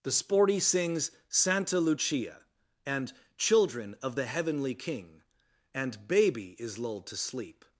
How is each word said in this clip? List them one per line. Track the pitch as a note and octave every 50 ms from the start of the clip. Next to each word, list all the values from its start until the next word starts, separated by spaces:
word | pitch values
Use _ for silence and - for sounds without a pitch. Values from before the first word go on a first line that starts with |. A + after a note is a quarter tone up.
| _
The | C3+
sporty | B2 - - - G3 G3 G3+ G3 G3+ F#3+
sings | - - - F#3 F3 E3+ E3 D#3+ C#3+ - - _ _ _
"Santa | - - - F#3+ F#3 G3 F#3+ - F3+ F3+
Lucia" | E3 D#3+ D#3 - - - D#3 C3 G#2+ E2+ D#2+ - - _ _ _ _ _ _ _ _
and | C#3 C#3 C#3 C3 A2+ - - _ _ _
"Children | - - - G#3+ A3+ G3+ D3+ B2 A#2+ G#2+ G2+ G#2 -
of | - C3 A#2+
the | C#3 C3
Heavenly | A#2 A#2+ E3 E3 D#3+ D3+ D3 C#3 C3+ B2
King," | - - E3+ D3+ A2 F2+ E2 D#2+ D#2 _ _ _ _ _ _ _ _ _ _ -
and | C3+ C3+ C3 A2 G2+ G2+
baby | A2 F3 G3+ G#3+ G3 C3 A#2 G2 F#2 F2+ -
is | A#2 A2+ G2
lulled | A2+ A#2+ A#2 A2 G2+ F#2
to | - G#2+
sleep. | - - - - B2+ G#2+ E2+ - _ - _ _